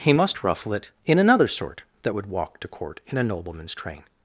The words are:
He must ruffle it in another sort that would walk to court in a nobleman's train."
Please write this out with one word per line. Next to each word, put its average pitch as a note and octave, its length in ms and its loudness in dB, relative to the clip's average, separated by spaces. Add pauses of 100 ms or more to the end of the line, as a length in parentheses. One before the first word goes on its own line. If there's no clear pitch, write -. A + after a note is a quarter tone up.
He D3+ 100 6
must E3+ 300 2
ruffle G2 300 -2
it G#2 180 -6 (160)
in E3 120 6
another G3+ 300 6
sort - 340 -8 (220)
that G#2+ 100 -2
would G2 140 -6
walk F#2 340 -6
to - 80 -12
court D2+ 380 -12
in C3+ 100 -8
a B2+ 80 0
nobleman's E2+ 500 -6
train." D2+ 300 -12 (220)